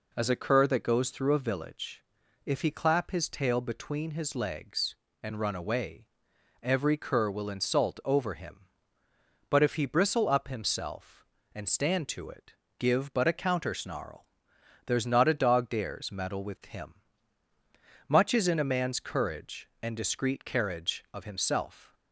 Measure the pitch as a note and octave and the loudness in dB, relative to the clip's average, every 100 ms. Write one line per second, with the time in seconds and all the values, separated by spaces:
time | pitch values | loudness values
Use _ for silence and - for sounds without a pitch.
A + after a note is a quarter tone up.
0 | _ - A#2 B2 - C3+ C3+ B2+ - A#2+ | _ -4 0 0 4 6 6 2 2 2
1 | B2+ - C3+ D3 B2 F#2 E2+ - - - | 0 -2 2 2 0 -4 -6 -10 -12 -12
2 | _ _ _ _ - C#3 - - D#3+ E3 | _ _ _ _ -6 -2 -2 0 2 2
3 | - F3 D#3 - C3+ B2 A#2+ A#2 - D3 | 0 -4 -4 -2 0 0 -2 -8 -6 -4
4 | D#3+ D#3 D3+ B2+ G2+ D#2 F2+ - - - | -4 -6 -6 -4 -4 -6 -6 -2 -4 -4
5 | _ _ A2 G#2+ G#2 F#2+ F2 B2 F2 G#2+ | _ _ -8 -2 -2 -2 -2 -2 -2 -12
6 | _ _ _ _ _ _ B2 C3 D3 D3+ | _ _ _ _ _ _ 0 2 2 0
7 | - B2 G#2+ G2+ G#2 G2 - D3+ A2+ - | 2 2 2 -2 -4 -4 0 2 2 -2
8 | - C#3 A#2 F2+ D#2+ D#2+ _ _ _ _ | 0 0 0 -8 -12 -16 _ _ _ _
9 | _ _ _ _ _ C#3+ D3 - C#3 D#3 | _ _ _ _ _ 4 4 2 0 2
10 | G3 A#3 G3+ C#3 - B2 G#2 - D#2+ - | 2 2 2 2 0 -6 -4 -4 -6 -8
11 | - - _ _ _ G#2 G2+ - D3 F#3 | -16 -20 _ _ _ -10 -6 -2 0 0
12 | C#3+ - D2+ - - _ _ _ B2 B2+ | -2 -8 -10 -12 -20 _ _ _ 2 2
13 | C#3 B2+ B2+ C3 F#3 F3 B2+ F#2 - D2+ | 0 0 0 0 0 0 -2 -6 -6 -8
14 | - - _ _ _ _ _ - - B2 | -10 -16 _ _ _ _ _ -18 -2 -2
15 | A#2 A#2+ C3+ D3+ B2 B2 B2 A2+ E2+ C#2+ | 4 4 4 4 4 4 2 -4 -4 -6
16 | - G2 F#2 G2 G2 F#2+ - G2 D2 - | -8 -6 -4 -4 -6 -10 -12 -10 -10 -14
17 | _ _ _ _ _ _ _ _ _ - | _ _ _ _ _ _ _ _ _ -20
18 | _ D3 G#3 A#3+ F3+ D#3 C#3 B2+ B2+ B2+ | _ 4 6 2 2 0 0 0 0 -4
19 | - C#3 G2+ D#2 - - - _ A#2 A2+ | -4 0 0 -2 -10 -16 -18 _ -6 -4
20 | G#2+ - C3 C3+ - C3 G#2 E2+ F2 - | -4 -2 -2 -2 -2 -2 0 -2 -6 -6
21 | _ G2+ G#2 G2 - C3+ D#2+ - - _ | _ -10 -8 -6 -2 -2 -2 -12 -20 _
22 | _ | _